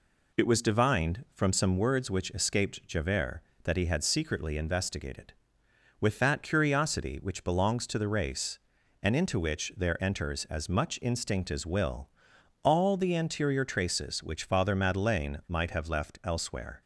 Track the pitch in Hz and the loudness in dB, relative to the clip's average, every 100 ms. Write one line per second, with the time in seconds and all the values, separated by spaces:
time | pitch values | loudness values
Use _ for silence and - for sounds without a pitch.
0 | _ _ _ - 110 117 117 104 127 113 | _ _ _ 0 4 4 4 4 4 4
1 | 82 98 - - 98 95 98 92 117 131 | 2 -2 -8 0 2 4 2 4 2 0
2 | 127 95 - 98 - 104 98 - - 85 | 0 -2 -2 -4 0 0 0 -4 -6 -2
3 | 80 101 65 - _ _ - 85 85 78 | 0 0 0 -6 _ _ -2 0 2 0
4 | - 156 156 98 80 73 78 90 - - | 0 0 -2 -4 -2 -4 -2 -2 -2 -6
5 | 69 - - - _ _ _ _ _ _ | -8 -12 -16 -20 _ _ _ _ _ _
6 | 104 - 131 147 - 156 147 139 156 - | 0 2 0 0 0 2 4 2 0 -2
7 | 65 69 95 - - 90 101 117 - 110 | -4 -6 -8 -6 -2 2 2 0 -2 -2
8 | 104 107 69 62 - - _ _ _ _ | 0 0 -2 -4 -6 -8 _ _ _ _
9 | 98 131 185 101 82 76 - - 87 82 | 0 2 2 0 0 -2 -6 -2 0 2
10 | 95 98 73 69 - 78 76 92 160 - | 0 0 -4 -4 -6 -6 0 0 0 -4
11 | 123 120 - 98 90 71 80 95 78 62 | -2 -2 -2 -2 -2 -4 -2 0 0 -4
12 | 69 _ _ - _ _ - 160 196 196 | -12 _ _ -20 _ _ 2 4 2 2
13 | 185 170 160 - 143 135 131 - 87 - | 0 0 -2 0 0 0 0 -2 0 -2
14 | 67 - 85 78 - 95 95 95 95 95 | -4 -8 -6 -8 0 2 4 4 2 2
15 | 107 101 71 69 - 85 85 82 80 78 | 2 0 -2 -6 -4 -2 0 -2 -2 -2
16 | 73 - 90 82 - 64 57 - | -4 -8 -2 -2 -2 -8 -10 -14